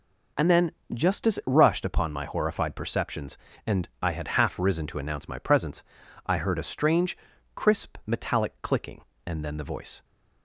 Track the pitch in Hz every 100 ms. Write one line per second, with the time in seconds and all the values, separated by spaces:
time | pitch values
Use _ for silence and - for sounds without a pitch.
0 | _ _ _ - 180 170 175 _ _ 117
1 | 160 196 226 - - 131 131 - 98 -
2 | 80 73 71 87 78 - 80 - 76 -
3 | 85 - 71 - - - - 98 87 _
4 | 90 82 80 - 113 - 92 82 76 76
5 | 71 73 - 64 - 143 - - - -
6 | - - - 87 87 87 - - 151 165
7 | 175 - - _ _ - - 214 - -
8 | - 113 - 120 104 _ - 127 - -
9 | - _ - 80 76 76 71 80 - -
10 | _ _ _ _